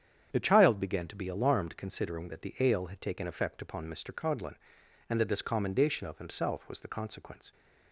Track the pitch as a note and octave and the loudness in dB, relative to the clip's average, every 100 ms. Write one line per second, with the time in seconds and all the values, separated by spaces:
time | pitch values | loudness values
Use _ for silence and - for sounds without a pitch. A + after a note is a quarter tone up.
0 | _ _ _ B2+ - G3+ E3 G2+ G2 F#2+ | _ _ _ -2 6 8 8 6 0 0
1 | E2+ G2+ F#2 F2+ B2+ A#2+ E2+ - G2 - | -2 -6 -4 2 4 4 0 -4 -8 -4
2 | F#2 E2 F2 D#2 - - C3 G2+ F2+ F#2+ | -4 -4 -6 -8 -10 0 2 2 0 -6
3 | - F2+ F2+ - F#2 - G2 F2+ D#2+ E2 | -6 -4 -6 -2 -4 -4 -8 -6 -6 -8
4 | - - D#3+ C3+ E2 - - - _ _ | -10 -4 -4 -2 -6 -10 -20 -20 _ _
5 | _ A2+ G#2 G2+ - A2+ G2 G2 D3 - | _ 0 2 0 0 0 2 2 2 0
6 | E2+ - F2 - E3 D#2+ - - - - | -6 -8 -6 -2 -2 -4 -8 -12 -8 -8
7 | A2 - - - - _ _ _ _ | -8 -10 -14 -16 -18 _ _ _ _